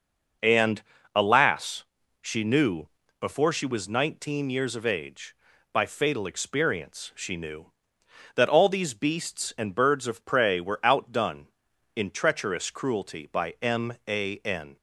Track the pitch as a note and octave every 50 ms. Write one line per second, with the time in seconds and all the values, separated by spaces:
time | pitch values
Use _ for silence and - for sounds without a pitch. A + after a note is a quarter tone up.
0 | _ _ _ _ _ _ _ _ - A2+ A#2 A2+ A2 A2 G#2+ - _ _ _ _
1 | _ _ _ G#2 G#2 G2+ A#2 C3 C#3+ A#2 D#2+ D2 - - - - - _ _ _
2 | _ _ _ _ - - - A2+ G#2+ G#2+ B2 D3+ D3+ A2+ F2 D#2 D2+ _ _ _
3 | _ _ _ _ A2+ G2 - - D3 E3+ D3+ - D3+ C3+ B2 G#2+ F2+ F#2+ G#2+ B2
4 | C#3+ D#3+ - _ - D3 D3 D3 C#3+ C3+ B2+ C3 C3+ B2 A2+ A#2 G#2+ A#2 G2+ E2
5 | D2 C#2 - - - - _ _ _ _ _ _ _ _ - A2+ G#2 - - -
6 | D3 D3 D3 A#2 G2 F2 - - - - - C#3 E3 D3+ G#2+ E2+ C#2+ - - -
7 | - - _ - - - F#2+ E2 D#2+ D#2 D2+ D#2 D#2 _ _ _ _ _ _ _
8 | _ _ - - - - _ - B2 - D3 D#3+ G3 G3 F#3 G3 F3+ D3+ A2+ -
9 | D3 D3 D#3+ E3+ - - - - - - - - A2+ G#2 F2 B2 B2+ C#3 D3 C#3
10 | A#2 A#2+ G#2+ - _ - - C3 A#2 G#2 F#2 F2 F2 F#2+ G#2 - - A#2+ C3+ C#3
11 | - - A#2 A#2+ G#2+ F2+ D2+ D2 D2 _ _ _ _ _ _ _ _ _ _ A#2
12 | G2+ F2+ - - - D#3+ D3+ - - G#2+ F2+ E2 - - _ - - C3+ A#2+ G2+
13 | F2 - - E2 D2 - - F2 E2+ E2+ - _ B2 A#2+ A#2 A#2 A#2 A#2+ A#2 _
14 | _ - G#2 G#2 G2+ G2 G2+ - _ G#2+ F#2+ E2 D2+ C#2+ C#2 _